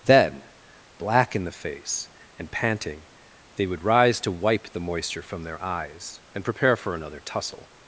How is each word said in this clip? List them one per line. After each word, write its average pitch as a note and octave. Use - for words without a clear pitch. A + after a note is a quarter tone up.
Then, E2
black A2+
in G2
the E2+
face, -
and E2
panting, E2+
they G2
would F2
rise A#2
to G#2+
wipe G2+
the -
moisture E2+
from E2+
their D#2+
eyes, E2+
and G2
prepare A#2+
for F#2+
another D#2
tussle. -